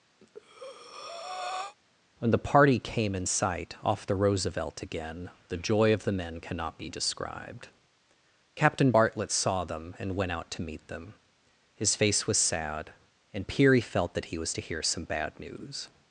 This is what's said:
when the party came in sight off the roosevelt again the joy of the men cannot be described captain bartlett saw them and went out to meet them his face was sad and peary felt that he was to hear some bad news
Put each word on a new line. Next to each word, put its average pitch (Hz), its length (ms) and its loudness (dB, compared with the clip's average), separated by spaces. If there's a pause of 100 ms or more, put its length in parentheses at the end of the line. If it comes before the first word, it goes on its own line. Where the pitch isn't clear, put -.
(2250)
when 117 120 2
the 104 80 4
party 143 400 6
came 104 340 -2
in 92 140 -4
sight 87 580 -2
off - 220 0
the 101 100 0
roosevelt 92 640 0
again 82 480 -8 (200)
the 90 80 -4
joy 110 360 4
of 101 120 0
the 107 80 0
men 85 260 -6
cannot 82 380 -6
be - 120 -10
described - 800 -8 (880)
captain 147 380 6
bartlett 110 400 4
saw 95 340 0
them 80 340 -8
and 98 160 -4
went 92 160 -2
out 82 200 -6
to - 100 -8
meet 80 280 -8
them 82 260 -12 (600)
his - 200 0
face 104 320 2
was 107 100 0
sad 76 540 -2 (420)
and 98 140 -6
peary 131 340 6
felt 92 320 -2
that - 140 -4
he 82 100 -6
was 82 160 -4
to - 100 -6
hear 80 200 -6
some 80 240 -2
bad 78 340 -6
news - 480 -12 (220)